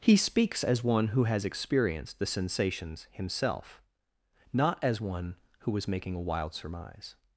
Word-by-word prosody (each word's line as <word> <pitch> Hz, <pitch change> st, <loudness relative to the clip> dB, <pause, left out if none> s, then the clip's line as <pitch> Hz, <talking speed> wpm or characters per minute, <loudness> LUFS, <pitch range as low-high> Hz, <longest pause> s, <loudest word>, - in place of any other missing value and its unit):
He 220 Hz, -4 st, +9 dB
speaks 225 Hz, +2 st, +3 dB
as 125 Hz, -1 st, +3 dB
one 110 Hz, -2 st, +3 dB
who 125 Hz, +4 st, +3 dB
has 110 Hz, -3 st, +1 dB
experienced 100 Hz, -, 0 dB
the -, -, 0 dB
sensations 90 Hz, -3 st, -2 dB
himself, 95 Hz, -2 st, -3 dB, 0.7 s
not -, -, +2 dB
as 115 Hz, -4 st, +1 dB
one 90 Hz, -3 st, -5 dB, 0.2 s
who 120 Hz, -, -2 dB
was 100 Hz, -1 st, -2 dB
making 95 Hz, -1 st, -3 dB
a 90 Hz, -, -5 dB
wild 85 Hz, -2 st, -3 dB
surmise. 85 Hz, +3 st, -10 dB
95 Hz, 155 wpm, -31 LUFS, 90-115 Hz, 0.7 s, He